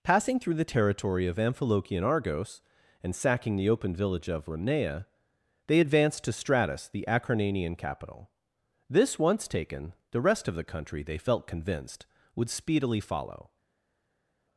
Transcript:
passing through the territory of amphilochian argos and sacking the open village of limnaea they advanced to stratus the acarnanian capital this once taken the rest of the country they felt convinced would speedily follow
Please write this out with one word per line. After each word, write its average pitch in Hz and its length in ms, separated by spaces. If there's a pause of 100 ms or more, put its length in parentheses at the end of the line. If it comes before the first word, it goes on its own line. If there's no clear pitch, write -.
passing 214 360
through 170 160
the 160 100
territory 101 600
of 87 100
amphilochian 110 640
argos 107 600 (400)
and 92 120
sacking 123 400
the 98 140
open 107 260
village 92 340
of 80 160
limnaea 90 600 (600)
they 156 140
advanced 151 440
to 120 80
stratus 107 540
the - 220
acarnanian 101 680
capital - 540 (580)
this 202 300
once 180 300
taken 76 440 (200)
the 117 80
rest 196 260
of 95 80
the 80 80
country 76 400
they 78 160
felt 113 300
convinced 80 580 (300)
would 117 120
speedily 131 520
follow 50 500 (1040)